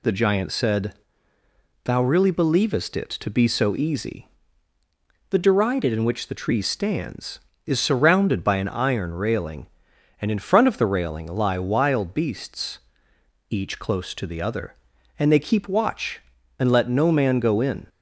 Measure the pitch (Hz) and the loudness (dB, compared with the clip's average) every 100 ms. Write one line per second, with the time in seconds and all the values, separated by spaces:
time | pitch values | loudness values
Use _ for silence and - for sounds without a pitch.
0 | 117 98 110 101 90 - 113 104 101 - | -2 2 2 2 -2 -2 0 0 -2 -10
1 | _ _ _ _ _ _ _ _ - 123 | _ _ _ _ _ _ _ _ -2 0
2 | 127 170 196 175 160 170 214 92 - - | 2 2 2 2 2 2 2 -2 -4 -8
3 | - - - 113 120 - 104 98 156 143 | -8 -8 -2 2 2 2 0 0 -2 -4
4 | - - - _ _ _ _ _ _ _ | -6 -12 -18 _ _ _ _ _ _ _
5 | _ _ _ 190 196 190 220 269 139 110 | _ _ _ 2 4 4 2 0 0 2
6 | 113 117 - - - 120 95 - 208 151 | 0 -2 -8 -6 -2 0 -2 -4 -2 -2
7 | 71 50 - - _ _ - 135 - 131 | -6 -10 -16 -18 _ _ -6 -4 0 4
8 | 151 190 196 107 98 98 95 - 131 120 | 4 6 2 2 2 0 -2 -2 -2 -2
9 | 87 85 107 110 80 76 - _ _ _ | -4 -4 -2 -2 -2 -10 -14 _ _ _
10 | _ _ 104 104 - 196 262 196 107 95 | _ _ -4 -4 4 4 4 2 0 0
11 | 85 78 80 95 104 92 92 107 143 127 | -2 -6 -6 -2 -2 -2 -2 0 0 0
12 | 90 147 165 98 - - - - _ _ | -2 -4 -4 -6 -14 -12 -12 -12 _ _
13 | _ _ _ _ _ 101 98 - - 95 | _ _ _ _ _ -6 -4 -8 -4 -4
14 | 90 - 87 82 95 - - _ _ _ | -4 -10 -8 -6 -6 -6 -12 _ _ _
15 | _ - 147 151 - 214 202 196 220 - | _ -2 2 2 4 -2 0 -2 -2 -6
16 | - - _ _ _ _ 127 123 120 123 | -10 -12 _ _ _ _ 2 4 2 2
17 | 170 156 135 127 117 107 135 - - _ | 2 2 2 2 2 2 0 -4 -12 _